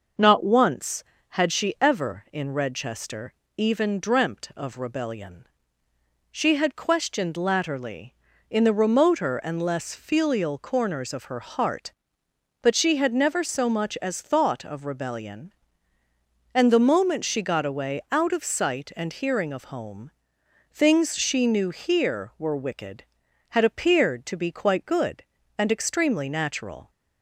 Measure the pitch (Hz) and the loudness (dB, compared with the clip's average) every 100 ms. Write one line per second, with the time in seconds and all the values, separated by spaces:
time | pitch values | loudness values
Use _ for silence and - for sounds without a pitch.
0 | _ - 214 208 202 240 220 127 - - | _ 4 6 6 6 4 4 2 -8 -10
1 | _ _ _ - 180 - 202 - 285 226 | _ _ _ 0 0 0 -4 2 2 2
2 | 123 98 _ 151 139 139 139 127 127 110 | -4 -6 _ -8 -4 -2 -2 -4 -8 -8
3 | - 110 123 _ _ - 220 220 214 202 | -10 -10 -12 _ _ -2 -2 0 -2 -2
4 | 202 254 185 104 - - 143 120 127 131 | 0 0 0 -4 -16 -10 -10 -8 -8 -6
5 | 120 113 95 87 - _ _ _ _ _ | -6 -8 -12 -18 -20 _ _ _ _ _
6 | _ _ _ - 302 294 302 - - 330 | _ _ _ -2 0 2 0 -2 0 0
7 | - - 180 165 185 190 175 135 120 90 | 0 -4 -4 -2 0 0 -2 -8 -8 -12
8 | 107 _ _ _ _ 220 226 208 220 240 | -16 _ _ _ _ 2 4 4 4 6
9 | 330 339 151 127 156 165 175 170 - - | 4 4 0 -2 -4 -4 -2 -2 -4 -14
10 | - 311 311 240 165 143 - 254 220 147 | -2 0 2 0 -2 -4 -4 -2 -2 -4
11 | 127 131 - 123 - - 190 - - _ | -6 -10 -8 -10 -8 -2 -2 -2 -12 _
12 | _ _ _ _ _ _ 240 - 330 294 | _ _ _ _ _ _ 2 4 0 2
13 | 269 240 285 349 320 - 240 220 208 - | 0 2 0 0 -4 -2 0 0 -2 -4
14 | 185 - - 302 269 123 - 143 143 131 | -6 -8 -2 2 2 0 -8 -8 -8 -6
15 | 127 117 107 104 170 _ _ _ _ _ | -6 -6 -8 -12 -16 _ _ _ _ _
16 | _ _ _ _ _ 254 247 233 247 330 | _ _ _ _ _ 4 6 6 6 6
17 | 381 294 - 226 180 165 143 139 135 139 | 4 0 -2 -4 0 0 0 -4 -4 -6
18 | - 285 339 349 - - 160 127 143 - | -2 0 0 -2 -4 -2 -2 -4 -10 -8
19 | 165 - 269 247 160 135 - 131 110 101 | -8 -4 -2 -2 -2 -8 -10 -12 -10 -14
20 | 127 _ _ _ _ _ _ - 302 320 | -16 _ _ _ _ _ _ 2 4 4
21 | 320 - - 262 240 214 190 - - 349 | 2 -2 -2 0 2 2 -2 -6 -2 0
22 | 220 110 98 _ 156 143 131 - 98 98 | 0 -4 -10 _ -4 -4 -6 -8 -14 -16
23 | _ _ _ _ _ 233 220 - 339 349 | _ _ _ _ _ 2 2 2 2 4
24 | 196 123 - 175 175 - 208 190 - 349 | 2 -2 -8 -6 -6 0 2 0 0 0
25 | 139 - _ _ _ - 208 220 - - | 0 -4 _ _ _ -4 0 0 -2 0
26 | 320 190 135 156 151 - 107 73 123 _ | 0 0 -2 -2 -4 -4 -10 -14 -18 _
27 | _ _ | _ _